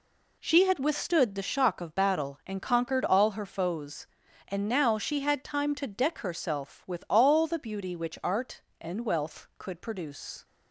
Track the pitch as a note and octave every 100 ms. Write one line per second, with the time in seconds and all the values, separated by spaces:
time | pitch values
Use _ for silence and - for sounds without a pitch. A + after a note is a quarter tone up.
0 | _ _ _ _ - E4 F#4+ F#4 C#4 C#4+
1 | - E4+ A#3 G3 - - B3+ - E3 F#3
2 | G3 F3+ C#3 C#3 - F#3+ - A#3+ B3 C4
3 | - F#3+ G#3+ G3 G3+ - F3+ E3 D3 -
4 | - _ _ - - G3+ G3+ B3+ C4+ G#3+
5 | - D4 C#4+ C#4+ - C#4+ D4 D4 C4 G3+
6 | C#4+ - G3 E3 - D3 C#3 - - F3
7 | - G#3 C4+ D#4 D#4+ A3+ A3 G#3 F#3+ F3
8 | E3 - E3+ G3+ B3+ - _ _ D#3+ G3
9 | A#3 E3 D#3 - - _ - F3 - G3
10 | D#3 C#3+ - - _ _ _